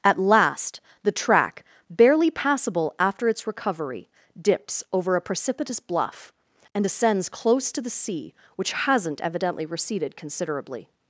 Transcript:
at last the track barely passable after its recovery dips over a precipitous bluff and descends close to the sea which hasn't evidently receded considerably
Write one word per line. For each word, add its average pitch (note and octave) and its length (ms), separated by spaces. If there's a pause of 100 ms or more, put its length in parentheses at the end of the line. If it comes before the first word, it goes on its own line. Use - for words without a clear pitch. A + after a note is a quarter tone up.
at G3 160
last F#3+ 640 (220)
the G#3+ 80
track D#3 520 (260)
barely D4 420
passable G#3 680
after G3 300
its - 160
recovery D#3 640 (300)
dips - 520
over F#3 240
a F3 60
precipitous - 580
bluff - 520 (420)
and G3+ 120
descends G3 460
close B3+ 440
to C#4+ 100
the A#3+ 80
sea - 440 (220)
which - 180
hasn't F3+ 480
evidently E3+ 440
receded E3 500
considerably C#3+ 720 (220)